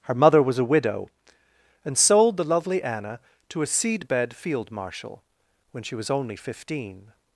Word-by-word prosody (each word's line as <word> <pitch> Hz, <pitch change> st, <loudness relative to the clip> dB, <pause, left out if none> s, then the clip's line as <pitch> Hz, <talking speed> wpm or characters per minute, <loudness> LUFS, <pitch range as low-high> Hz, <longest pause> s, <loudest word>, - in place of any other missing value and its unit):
Her 130 Hz, -, -4 dB
mother 155 Hz, +4 st, +7 dB
was 130 Hz, -2 st, -1 dB
a 130 Hz, -, +1 dB
widow, 150 Hz, +5 st, -1 dB, 0.7 s
and 145 Hz, -, -7 dB
sold 210 Hz, -, +6 dB
the 175 Hz, -, -1 dB
lovely 170 Hz, +3 st, -1 dB
Anna 110 Hz, 0 st, -8 dB, 0.3 s
to 165 Hz, -, -6 dB
a 150 Hz, -, -2 dB
Seedbed 140 Hz, -, -1 dB
Field 120 Hz, -, -7 dB
Marshal, 95 Hz, -4 st, -12 dB, 0.5 s
when 120 Hz, -, -13 dB
she 125 Hz, -, -9 dB
was 110 Hz, -3 st, -8 dB
only 135 Hz, -6 st, -4 dB
fifteen. 105 Hz, -, -11 dB
130 Hz, 165 wpm, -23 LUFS, 115-165 Hz, 0.7 s, mother